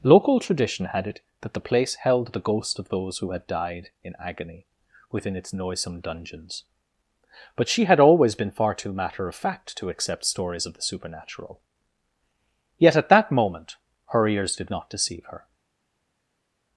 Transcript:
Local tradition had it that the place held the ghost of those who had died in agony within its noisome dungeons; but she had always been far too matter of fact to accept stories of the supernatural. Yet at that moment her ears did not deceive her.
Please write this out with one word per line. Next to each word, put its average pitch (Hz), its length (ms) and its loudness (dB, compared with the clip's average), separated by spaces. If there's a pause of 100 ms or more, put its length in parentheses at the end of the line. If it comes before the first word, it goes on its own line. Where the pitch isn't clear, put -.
Local 202 360 8
tradition 127 480 -2
had 95 180 -6
it 104 160 -10 (200)
that - 120 -10
the - 60 -6
place - 360 0
held 127 380 0
the 101 60 -6
ghost 107 400 -2
of 95 100 -14
those 95 300 -4
who 92 120 -6
had 90 140 -8
died 87 440 -6 (140)
in 90 160 -14
agony 85 460 -12 (460)
within 101 240 -4
its 92 180 -10
noisome 90 460 -6
dungeons; 82 640 -12 (920)
but 123 120 0
she 226 180 2
had 175 140 6
always 143 340 8
been 101 160 -4
far 107 240 -2
too 101 200 -10
matter 92 340 -6
of 87 80 -10
fact - 440 -8
to 92 120 -8
accept - 360 -6
stories 87 400 -4
of 85 100 -12
the - 60 -16
supernatural. - 760 -12 (1160)
Yet 165 180 8
at 151 140 2
that 214 220 6
moment 98 440 -2 (360)
her 113 140 4
ears 101 300 0
did - 140 -10
not 90 200 -8
deceive - 420 -8
her. - 180 -18 (1300)